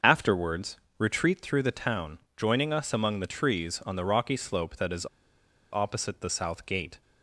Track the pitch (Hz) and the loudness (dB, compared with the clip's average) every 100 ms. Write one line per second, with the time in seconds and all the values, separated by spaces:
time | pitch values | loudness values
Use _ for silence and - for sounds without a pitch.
0 | - 156 - 92 85 82 - - _ _ | 8 6 4 2 0 -2 -6 -12 _ _
1 | 107 - 165 185 - 139 131 - 135 107 | 0 2 2 0 0 0 0 0 -2 -2
2 | 78 76 _ - 110 123 151 151 - 113 | -6 -12 _ -2 2 2 2 -2 0 0
3 | 107 104 90 - 147 95 82 - - 92 | 0 0 -4 0 2 2 -2 -6 -4 -2
4 | 90 107 120 135 - 92 85 - 92 87 | 2 2 2 -6 -2 -2 -4 -4 -4 -2
5 | - _ _ _ _ _ _ 104 101 110 | -6 _ _ _ _ _ _ -2 -2 -2
6 | - - 90 - 85 82 - 95 80 - | -6 -6 -6 -4 -4 -6 -4 -4 -4 -14
7 | _ _ | _ _